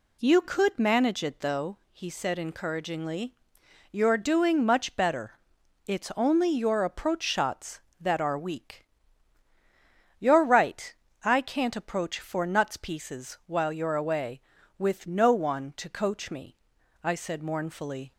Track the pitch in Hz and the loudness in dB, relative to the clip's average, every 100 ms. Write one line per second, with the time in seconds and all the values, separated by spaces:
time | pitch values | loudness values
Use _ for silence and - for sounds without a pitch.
0 | _ _ 240 349 - - 403 - 214 233 | _ _ 4 4 2 2 2 2 2 4
1 | 254 190 151 - 143 143 160 202 _ - | 2 0 -6 -4 -2 -2 -4 -10 _ -12
2 | 180 - 190 175 160 - 170 160 160 160 | -12 -6 -4 -4 -6 -6 -6 -6 -6 -8
3 | 160 165 240 _ _ _ _ - _ 202 | -6 -6 -6 _ _ _ _ -20 _ 0
4 | 220 226 208 330 339 320 220 254 - - | 2 2 2 2 4 4 4 2 0 0
5 | 180 143 110 _ _ _ _ _ - 190 | 0 0 -8 _ _ _ _ _ -6 -6
6 | - - 254 330 349 277 220 220 190 - | -4 0 2 4 2 2 0 2 0 -2
7 | 311 320 - - 135 - - - _ _ | -4 -2 -2 0 -2 -2 -14 -18 _ _
8 | 175 160 151 143 180 147 _ - _ _ | -2 0 0 -2 -4 -8 _ -20 _ _
9 | _ _ _ _ _ _ _ _ _ _ | _ _ _ _ _ _ _ _ _ _
10 | _ _ 226 311 285 240 147 - - _ | _ _ 6 6 8 6 6 -2 -16 _
11 | _ _ 214 254 269 285 247 226 - 196 | _ _ 2 2 0 -4 -2 -4 -6 -4
12 | 170 - - 190 175 196 208 - - 156 | -4 -8 -6 -4 2 2 0 -4 -10 -10
13 | - 131 127 - - 170 156 156 160 151 | -8 -12 -12 -18 -6 -2 -2 -2 -2 -2
14 | 151 156 123 131 _ _ _ _ 196 190 | 0 -2 -4 -10 _ _ _ _ -2 -2
15 | 175 185 233 233 151 135 135 - - - | -6 4 4 4 0 -4 -6 -12 -14 -4
16 | 208 208 - 147 - _ _ _ _ _ | -4 -4 -10 -10 -12 _ _ _ _ _
17 | 160 170 - 160 156 156 156 - 143 135 | -6 -4 -6 -8 -4 -4 -6 -8 -10 -8
18 | 135 | -10